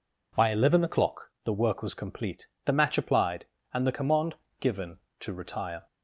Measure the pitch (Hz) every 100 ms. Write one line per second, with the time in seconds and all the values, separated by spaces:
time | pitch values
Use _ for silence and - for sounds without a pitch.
0 | _ _ _ - 113 107 135 175 170 -
1 | 92 - - _ - 104 113 - 104 -
2 | 101 - 107 85 - _ - 139 147 -
3 | - 123 90 87 - _ _ 127 127 -
4 | 139 156 165 - _ _ 131 98 87 85
5 | _ _ - 87 85 - 92 85 _ _